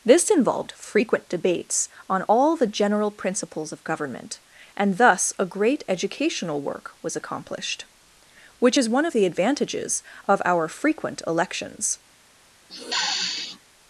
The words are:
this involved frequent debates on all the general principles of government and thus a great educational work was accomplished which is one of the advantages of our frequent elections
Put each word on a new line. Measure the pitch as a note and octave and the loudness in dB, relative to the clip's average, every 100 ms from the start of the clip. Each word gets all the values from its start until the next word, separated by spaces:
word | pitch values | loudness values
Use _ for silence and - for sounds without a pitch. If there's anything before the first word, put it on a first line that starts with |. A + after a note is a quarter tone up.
this | G#3+ E4 - | 8 6 8
involved | G4 G3+ - - | 4 4 0 -6
frequent | - - G#3 - - - | -12 -2 0 2 -2 -2
debates | F3 F#3 E3+ - - - - - | -2 0 -2 -2 -4 -4 -10 -4
on | F#3+ | -2
all | - A3+ D4 E4 | 2 4 4 2
the | A3 | 0
general | G#3+ G#3 G#3 G#3 | 2 0 2 -2
principles | G#3 F#3+ F#3+ - - D#3 | -2 -4 -4 -8 -8 -10
of | D3+ | -10
government | - D#3 D3 A2 - - _ - - - | -6 -6 -6 -8 -12 -16 _ -20 -16 0
and | G3+ F#3 | 0 6
thus | A#3+ F#3 - - | 6 6 0 -2
a | F#3 | -4
great | F#3+ G#3+ D4 - | 0 0 0 -4
educational | F3+ G3+ - D4+ - E3+ D3 | -4 -4 -2 -4 -2 -4 -4
work | C#3 - - - | -6 -8 -14 -10
was | E3 D3+ | -8 -8
accomplished | - - - - - - - _ _ _ _ - - _ | -8 -10 -10 -8 -8 -8 -12 _ _ _ _ -20 -20 _
which | B3 B3+ | 4 4
is | A3+ | 2
one | B3 | 0
of | E4 | 0
the | A#3 F#3 | 2 2
advantages | D#3+ G3+ C#4+ - - - - - - - | 2 0 0 -4 -6 -6 -6 -8 -8 0
of | G3 | 2
our | - F3 D#3+ | 4 2 0
frequent | - D4+ D4+ - - - | 0 -2 0 -4 -4 -2
elections | E3 F3+ - - - - - _ _ _ _ _ _ _ - - - - - - - - - _ _ | 0 0 -4 -10 -6 -4 -4 _ _ _ _ _ _ _ -16 -6 -4 -2 -2 -4 -6 -10 -14 _ _